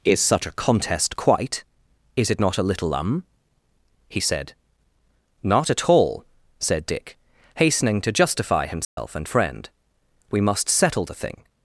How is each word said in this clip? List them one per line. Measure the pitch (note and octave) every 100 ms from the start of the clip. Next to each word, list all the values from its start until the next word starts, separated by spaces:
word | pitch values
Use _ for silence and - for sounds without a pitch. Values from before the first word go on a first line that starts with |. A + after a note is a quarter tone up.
"Is | - F#2+
such | - G#2 -
a |
contest | - - A2 - E2+ -
quite? | - - A#2 B2 - _ _ _ _ _
Is | - A2+
it | G#2+
not | G2 -
a |
little | F#2+ F#2 E2+
um?" | C#2 E2+ D#3 - _ _ _ _ _ _ _ _
he | G#2
said. | - D2+ C#2+ - _ _ _ _ _ _ _ _
"Not | F#2+ G#2+ D#3
at | - -
all," | F3 D#2+ G1+ _ _ _ _
said | - E2 D#2
Dick, | D#2+ - - _ _ _ -
hastening | D#3+ - B2 G#2
to | A2
justify | G#2+ F3+ - - E2+ C#2+
himself | D#2+ - - A1
and | D#2 D2+
friend. | B2 E2+ A1+ - _ _ _ _ _ _
"We | G#2
must | G2+ G2 -
settle | - F3+ -
the | F2
thing | - - - _ _